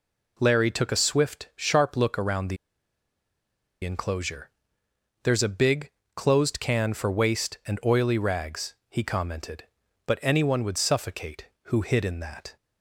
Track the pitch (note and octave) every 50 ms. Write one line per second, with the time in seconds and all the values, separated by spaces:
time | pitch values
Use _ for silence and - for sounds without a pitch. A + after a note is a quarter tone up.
0 | _ _ _ _ _ _ _ _ B2 A#2+ A#2+ A#2 A2+ A#2 - - C3 - - -
1 | - - - C#3+ D3 B2+ - _ - _ _ - - - - D3+ D3 - - B2+
2 | A#2+ A2+ - - G2 G2+ G2 F#2+ F#2+ F#2 F#2+ - _ _ _ _ _ _ _ _
3 | _ _ _ _ _ _ _ _ _ _ _ _ _ _ _ _ F2+ F2 F#2 -
4 | - G#2 F#2+ F#2+ F2 - E2 C#2 - _ _ _ _ _ _ _ _ _ _ _
5 | _ _ _ _ _ B2 B2 A2+ A#2 G#2+ G2 - C3+ C3 C#3 D3 D3 - _ _
6 | _ _ _ - - C#3 C#3 C#3 D3 C#3+ - - - - A#2+ A#2 A2 A2 G#2+ -
7 | - G#2 F#2+ G#2 A2+ A2+ A2+ - - - - - _ - G#2 - - A#2 A#2 B2
8 | B2 A#2+ A#2+ A2 G2+ G2+ F#2 F2 D#2 D#2 D#2+ - - - _ _ _ _ - B2
9 | A2 - - F#2+ F2 F2 D#2+ D#2+ - - D#2+ - - _ _ _ _ _ _ _
10 | _ - A2+ - - C#3 C#3+ D#3 D3+ C#3 C3 B2 A2+ G2+ F#2+ - - - D3 B2
11 | - F#2+ - - - D#2+ D2+ - - _ _ _ _ - - A2+ G2+ - B2+ A#2
12 | G2+ F#2 E2+ E2 E2 D#2+ D#2 - _ - - _ _ _ _ _